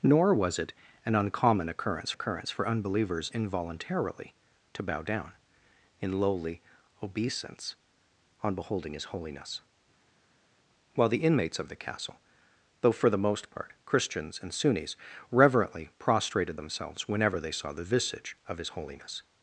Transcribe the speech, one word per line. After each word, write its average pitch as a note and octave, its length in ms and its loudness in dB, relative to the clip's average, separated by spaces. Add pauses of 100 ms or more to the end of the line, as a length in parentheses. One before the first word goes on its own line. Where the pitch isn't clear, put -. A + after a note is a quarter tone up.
Nor E3 300 8
was F#2 240 2
it D#2+ 160 -4 (320)
an A2+ 100 2
uncommon G2+ 540 4
occurrence E2+ 420 -4
occurrence - 400 -6
for - 180 -2
unbelievers G2 640 0
involuntarily F#2+ 1000 -4 (400)
to - 80 -6
bow D#2+ 200 -2
down G#2 300 -4 (680)
in F#2+ 200 -2
lowly F2 420 0 (400)
obeisance - 760 -6 (680)
on G#2 120 0
beholding E2+ 400 -6
His D2 120 -8
Holiness; D#2 540 -10 (1300)
while A#2 140 6
the A2+ 140 2
inmates C3 380 2
of D2 80 -8
the - 80 -12
castle, - 440 -10 (600)
though A#2 120 6
for B2 160 4
the G2+ 100 4
most G#2 320 0
part - 220 -12 (120)
Christians - 580 -2
and F#2 100 -10
Sunnis, F#2 440 0 (340)
reverently A#2+ 680 4
prostrated F2+ 600 0
themselves D2+ 500 -10
whenever G#2 320 2
they D#2 140 -4
saw D2 200 -6
the D#2+ 120 -8
visage - 520 -2 (120)
of F2+ 80 -6
His E2 140 -8
Holiness. C#2 520 -12 (200)